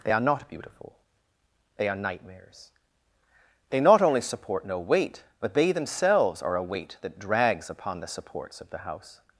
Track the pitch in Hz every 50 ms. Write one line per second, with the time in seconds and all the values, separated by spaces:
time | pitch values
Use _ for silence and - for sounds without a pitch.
0 | - 110 107 110 123 143 143 127 117 - 80 78 - - - _ - - _ _
1 | _ _ _ _ _ _ _ _ _ _ _ _ _ _ _ - 107 101 98 98
2 | 101 98 90 82 - 87 92 92 92 - - - - - _ _ _ _ _ _
3 | _ _ _ _ _ _ _ _ _ _ _ _ _ _ 135 135 139 175 214 202
4 | 202 160 135 123 113 - - - - - 101 92 - 98 92 90 85 95 147 190
5 | 185 - - - - _ _ _ - 107 - 143 160 185 175 170 147 - - -
6 | 185 185 208 190 123 95 82 - - 85 90 90 92 87 98 95 82 - - -
7 | - 95 - 95 101 98 107 113 123 117 101 80 - - 82 - - 101 92 87
8 | 82 - - - - - - 85 69 - - - 92 _ - 80 - - 78 82
9 | - - - _ _ _ _